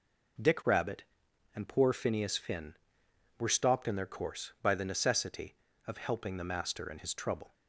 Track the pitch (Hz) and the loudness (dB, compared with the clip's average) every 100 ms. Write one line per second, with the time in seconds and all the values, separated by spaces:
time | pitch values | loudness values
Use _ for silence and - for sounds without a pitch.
0 | _ _ _ - 110 - - 95 85 98 | _ _ _ 0 2 2 4 4 2 -6
1 | - _ _ _ _ - 101 - 131 120 | -14 _ _ _ _ -10 -2 4 4 4
2 | 123 110 101 - - 87 76 - _ _ | 0 0 0 -4 -4 -6 -6 -16 _ _
3 | _ _ _ _ 117 - 131 123 - 98 | _ _ _ _ 0 4 4 4 0 -2
4 | 95 - 82 - - _ 104 98 95 92 | -4 -4 -6 -6 -12 _ 2 2 0 0
5 | 131 117 92 - 80 _ _ _ - 110 | 2 2 -2 -8 -10 _ _ _ -10 -6
6 | - 113 101 92 90 90 - - 82 78 | -4 -2 -2 -4 -4 -4 -4 -6 -8 -8
7 | - - - 85 - _ | -8 -6 -4 -4 -8 _